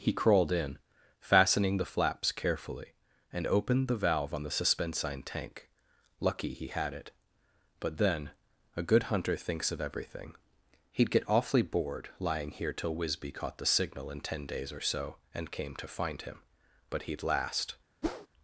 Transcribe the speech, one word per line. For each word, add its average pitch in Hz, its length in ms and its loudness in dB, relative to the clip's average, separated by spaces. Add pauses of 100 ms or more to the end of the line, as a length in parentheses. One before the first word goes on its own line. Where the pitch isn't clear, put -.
He 107 120 2
crawled 95 380 6
in, 78 280 0 (400)
fastening 95 580 6
the 90 80 0
flaps - 460 0
carefully, - 640 -4 (380)
and 87 140 -4
opened 123 420 2
the 120 140 0
valve 76 320 2
on 73 80 -2
the 76 80 -4
suspensine 78 760 -2
tank. - 460 -10 (500)
Lucky 85 340 0
he 76 140 -8
had 73 280 -4
it - 160 -12 (680)
but 80 180 -4
then, 85 320 2 (480)
a 85 60 -2
good 113 220 6
hunter 92 300 0
thinks - 360 -4
of 78 100 -4
everything. - 520 -6 (580)
He'd 120 180 2
get 113 180 4
awfully 117 360 4
bored, 76 560 -2
lying 80 320 -2
here 76 220 -4
till 82 200 -2
Wisby 78 400 -4
caught - 240 -6
the - 80 -8
signal 78 460 0
in 73 80 -6
ten 73 260 -6
days 69 280 -6
or 71 80 -10
so 71 340 -4 (180)
and 85 160 -6
came 69 280 -6
to - 100 -10
find 80 340 -4
him, - 180 -10 (500)
but 78 140 -4
he'd 76 200 -4
last. 71 520 -2 (680)